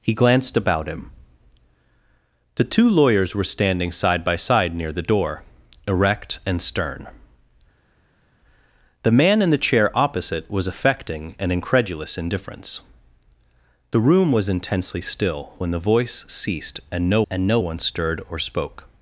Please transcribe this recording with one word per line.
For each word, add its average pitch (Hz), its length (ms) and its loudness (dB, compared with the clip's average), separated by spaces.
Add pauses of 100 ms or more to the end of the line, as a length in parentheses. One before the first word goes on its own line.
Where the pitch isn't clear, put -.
He 113 140 0
glanced 123 420 2
about 87 300 0
him. 80 240 -12 (1400)
The - 80 0
two 233 260 4
lawyers 123 460 4
were 101 80 0
standing 90 480 0
side 87 320 0
by 87 120 0
side 90 400 0
near 80 160 -4
the 82 120 -6
door, 85 400 -2 (440)
erect 98 580 0
and 90 160 -2
stern. - 460 -4 (2000)
The 110 80 4
man 180 280 6
in 185 100 2
the 147 80 4
chair 107 380 2
opposite 92 540 -2
was 98 160 0
affecting 82 720 -4
an 92 120 -2
incredulous 90 680 0
indifference. - 640 -4 (1120)
The 113 80 2
room 165 320 4
was 104 160 2
intensely 92 520 -2
still 80 580 -4
when 87 140 -4
the 85 80 -2
voice 113 480 0
ceased - 520 -6 (100)
and 87 200 0
no 107 200 4
and 92 180 -2
no 113 120 2
one 85 200 -4
stirred 82 500 -4
or 82 100 -8
spoke. - 500 -8 (140)